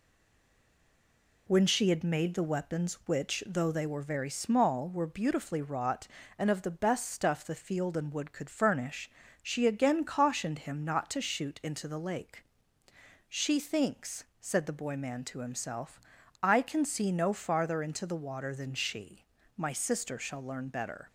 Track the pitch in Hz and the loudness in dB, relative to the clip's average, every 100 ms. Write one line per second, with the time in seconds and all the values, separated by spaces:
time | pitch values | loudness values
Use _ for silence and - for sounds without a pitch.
0 | _ _ _ _ _ _ _ _ _ _ | _ _ _ _ _ _ _ _ _ _
1 | _ _ _ _ - 190 190 - 196 165 | _ _ _ _ 4 6 6 6 4 4
2 | 170 160 170 175 160 147 - 165 175 - | 2 2 2 0 0 -2 -2 -2 -2 -4
3 | - 147 - - 220 175 165 160 151 147 | 0 0 0 -6 -2 0 2 0 -2 -4
4 | 143 143 135 - - 247 202 127 160 180 | -2 -2 -2 -6 2 4 6 4 -2 -2
5 | 165 196 240 311 - 160 143 135 123 - | -2 0 0 0 -2 -4 -2 0 0 -2
6 | - - - - 202 190 185 170 214 247 | -6 -20 -20 0 2 2 0 0 2 2
7 | - - 175 147 - 156 - 185 180 160 | -2 0 0 0 -6 -10 -4 -2 0 -2
8 | 151 151 147 - 143 - 220 156 147 - | -4 -6 -8 -10 -14 2 4 4 -2 -8
9 | - - - - - - 240 214 269 320 | -12 -18 -20 -14 -6 4 4 6 4 4
10 | 294 - 285 - - 151 - 143 151 156 | 0 4 4 4 -4 -4 -6 -4 0 -2
11 | - 277 - - 143 - 156 151 151 156 | -2 -6 -4 -4 -4 -4 -8 -6 -6 -6
12 | 175 170 - - _ _ _ _ _ - | -4 -6 -8 -18 _ _ _ _ _ -20
13 | - - _ - - 294 - 311 240 - | -20 -20 _ -4 2 0 2 2 2 0
14 | - - - _ - 190 151 147 147 139 | -10 -12 -14 _ 0 0 0 -6 -4 -4
15 | 135 123 127 135 123 120 - 117 135 - | -4 -6 -8 -8 -6 -6 -6 -6 -8 -14
16 | - - - _ 185 226 262 311 285 - | -20 -20 -20 _ 4 4 4 0 0 0
17 | 202 175 175 202 - 160 160 160 151 151 | 0 4 2 0 0 2 2 0 -2 -4
18 | 180 165 143 131 135 135 135 131 - 113 | -4 -4 -6 -6 -6 -6 -6 -4 -4 -6
19 | 95 - _ _ _ - 156 131 - 233 | -12 -20 _ _ _ -4 -4 -2 -2 -2
20 | - 123 - 139 131 131 131 127 110 65 | -2 -6 -6 -8 -6 -6 -4 -4 -6 -8
21 | - | -12